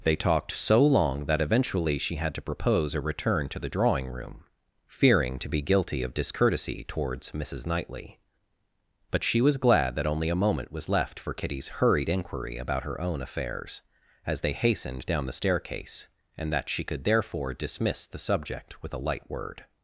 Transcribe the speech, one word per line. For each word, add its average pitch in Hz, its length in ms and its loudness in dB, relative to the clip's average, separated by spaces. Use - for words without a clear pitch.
They 80 120 4
talked 80 420 0
so 113 260 6
long 78 420 4
that 78 160 2
eventually 82 580 2
she - 160 -2
had 78 200 -2
to - 60 -6
propose 80 540 0
a 76 60 0
return 76 480 -2
to - 100 -8
the 78 100 -4
drawing 92 380 0
room, 57 380 -10
fearing 71 540 4
to 73 100 -6
be 76 100 0
guilty 80 420 2
of 62 120 -4
discourtesy 73 760 0
towards 65 460 -4
Missus 71 320 -4
Knightley; 85 520 -6
but 90 120 0
she 117 200 2
was 135 160 4
glad 80 380 4
that 73 100 -2
only 78 240 2
a 87 120 2
moment 87 300 0
was 80 160 -4
left 90 320 0
for - 140 -6
Kitty's - 340 -4
hurried 85 400 2
inquiry 65 480 -4
about 67 280 -2
her 71 140 -6
own 82 220 -2
affairs, 58 640 -6
as 76 140 -2
they 73 140 0
hastened 65 500 0
down 76 220 0
the 65 100 -2
staircase, - 720 -2
and 78 120 -2
that 76 200 -2
she - 120 -2
could 71 220 -6
therefore 85 480 0
dismiss 78 540 0
the - 120 -10
subject - 640 -2
with 73 120 -8
a 65 40 -6
light 69 320 -4
word. 53 360 -8